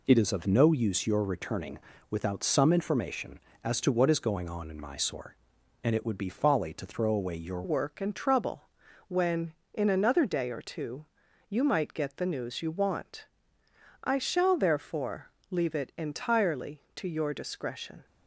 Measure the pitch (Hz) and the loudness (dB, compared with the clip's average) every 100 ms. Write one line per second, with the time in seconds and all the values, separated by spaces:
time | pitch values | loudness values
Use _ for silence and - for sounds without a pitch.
0 | - 117 104 92 101 101 156 147 110 90 | 6 4 4 0 2 6 6 4 0 0
1 | - 104 98 90 - 107 - - - - | 0 0 0 -4 -4 -4 -4 -10 -16 -20
2 | _ 107 107 98 - - 143 175 - 139 | _ -2 -2 -2 0 4 6 4 2 -2
3 | 80 - - 69 _ _ 117 120 - 117 | -2 -8 -10 -16 _ _ -4 0 2 4
4 | 139 151 117 98 85 85 80 78 73 69 | 4 4 0 -2 -4 -6 -8 -10 -10 -6
5 | - 73 - _ _ _ _ _ 117 113 | -6 -6 -14 _ _ _ _ _ 0 0
6 | 113 98 95 - 147 135 80 - 95 - | 0 -4 -6 2 2 4 0 -8 -10 -2
7 | 110 107 92 85 82 90 180 143 139 - | 0 2 -2 -4 -6 -6 -2 -2 -2 -4
8 | 202 - - 262 156 - _ _ - - | -6 -2 0 2 0 -8 _ _ -20 -20
9 | _ 180 175 170 165 _ _ - 208 190 | _ 0 2 0 -4 _ _ 0 2 4
10 | 208 269 240 143 123 117 - - 131 135 | 4 4 2 0 -2 -6 -8 -6 -6 -6
11 | 151 _ _ _ _ 202 277 175 151 - | -12 _ _ _ _ 0 2 2 0 -2
12 | 139 - 180 143 120 - 160 170 202 139 | -4 -2 -2 -2 -4 -4 -4 0 0 -2
13 | - - - _ _ _ _ _ - - | -6 -18 -20 _ _ _ _ _ -20 -8
14 | - 269 - 359 370 359 190 151 - 156 | -2 -2 0 2 4 4 4 2 -2 -4
15 | 123 120 - _ _ 175 170 147 139 - | -4 -6 -12 _ _ -2 0 -2 -4 -4
16 | 156 147 - 233 196 139 - 151 _ - | -6 -4 0 2 2 0 -6 -12 _ -8
17 | 180 156 151 147 - - 135 131 - - | -4 -2 -2 -2 -8 -6 -6 -6 -12 -14
18 | - _ | -20 _